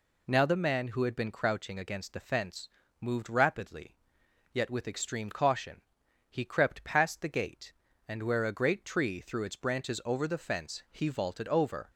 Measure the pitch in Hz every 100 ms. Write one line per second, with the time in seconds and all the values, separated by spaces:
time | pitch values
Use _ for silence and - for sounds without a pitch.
0 | _ _ - 131 143 175 165 131 123 120
1 | 123 117 110 - 113 107 - 95 92 98
2 | - - - 127 95 - - _ _ _
3 | 117 120 113 120 143 - 98 80 - _
4 | _ _ _ _ _ 123 117 120 110 98
5 | - 120 107 - 143 127 - - _ _
6 | _ _ _ - 120 - 139 - - 151
7 | 160 - 165 131 104 - - _ _ _
8 | - 110 113 117 110 101 127 202 - 175
9 | 123 90 - 120 101 - 127 127 - 113
10 | 120 127 156 170 - 95 78 - _ -
11 | 156 135 92 - 113 156 147 78 57